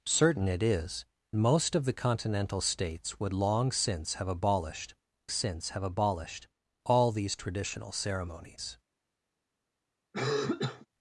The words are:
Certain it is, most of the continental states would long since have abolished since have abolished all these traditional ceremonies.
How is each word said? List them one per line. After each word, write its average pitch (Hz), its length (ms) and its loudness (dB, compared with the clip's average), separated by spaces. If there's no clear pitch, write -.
Certain 147 420 4
it 90 160 2
is, 90 420 0
most 123 400 4
of 143 100 2
the 127 80 0
continental 101 680 0
states - 580 -4
would 98 140 -2
long 107 380 2
since 82 420 -2
have 95 140 -4
abolished 90 680 0
since 85 400 -4
have 95 140 -6
abolished 95 640 -2
all 123 260 6
these 104 240 -2
traditional 101 560 -6
ceremonies. 90 880 -6